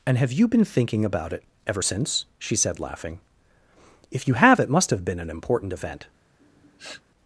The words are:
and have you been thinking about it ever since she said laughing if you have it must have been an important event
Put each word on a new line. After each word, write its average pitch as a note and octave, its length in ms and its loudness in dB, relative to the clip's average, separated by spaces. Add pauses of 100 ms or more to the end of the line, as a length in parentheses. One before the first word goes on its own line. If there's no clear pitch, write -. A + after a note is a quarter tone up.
and B2+ 120 2
have B2 140 2
you F#3 160 4
been A3+ 180 4
thinking A2+ 400 0
about E2+ 260 -4
it F2 120 -8 (240)
ever G2 160 -2
since G2+ 440 -2 (140)
she - 160 -4
said - 240 0
laughing D#2+ 400 -10 (960)
if - 160 -4
you B2+ 60 4
have A3 260 6
it A2+ 80 0
must D#3 220 2
have F#2+ 140 0
been F#2 140 -4
an E2 120 -8
important F#2 420 -2
event - 340 -10 (1200)